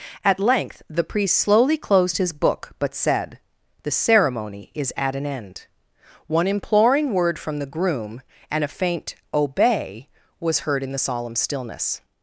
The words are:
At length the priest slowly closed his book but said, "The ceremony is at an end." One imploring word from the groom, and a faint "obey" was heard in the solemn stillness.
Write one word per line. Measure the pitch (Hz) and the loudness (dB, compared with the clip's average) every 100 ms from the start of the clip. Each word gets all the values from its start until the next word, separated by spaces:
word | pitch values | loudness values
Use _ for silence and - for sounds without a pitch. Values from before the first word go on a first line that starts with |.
| - - | -18 -2
At | 202 190 | 0 2
length | 202 247 131 - - | 2 2 -2 -10 -6
the | 156 | -4
priest | 165 208 196 - | -2 -2 0 0
slowly | - 214 269 311 | 4 4 4 0
closed | - 196 180 - | 2 2 4 0
his | 180 | -2
book | 156 160 - - - | 2 0 0 -10 -6
but | 139 | -4
said, | - 156 127 95 - _ _ _ _ | 0 0 0 -2 -12 _ _ _ _
"The | 147 | -4
ceremony | - - 226 151 123 107 101 - | -2 4 4 4 0 -6 -10 -10
is | - 135 - | -6 -4 -2
at | 135 | -4
an | 139 143 | -2 -4
end." | 135 101 - - _ _ _ - - | -6 -10 -16 -20 _ _ _ -20 -20
One | - 160 185 | -2 0 2
imploring | 202 - 214 226 277 294 | -2 2 4 4 4 2
word | 190 175 160 | 2 0 -2
from | - 147 | -6 -4
the | 135 | -6
groom, | 156 185 135 107 113 _ _ _ | -2 -2 -2 -4 -12 _ _ _
and | 156 | -4
a | 147 | -4
faint | - 180 175 - - _ | -2 -2 -2 -8 -14 _
"obey" | 147 147 139 233 190 95 107 139 _ _ _ | -2 0 2 2 2 -4 -12 -16 _ _ _
was | 165 160 | -2 -2
heard | - 139 | 0 -2
in | 131 | -2
the | |
solemn | 135 - 120 120 | -4 -4 -4 -4
stillness. | 113 - 139 123 80 - - _ _ | -4 -4 -4 -6 -6 -6 -6 _ _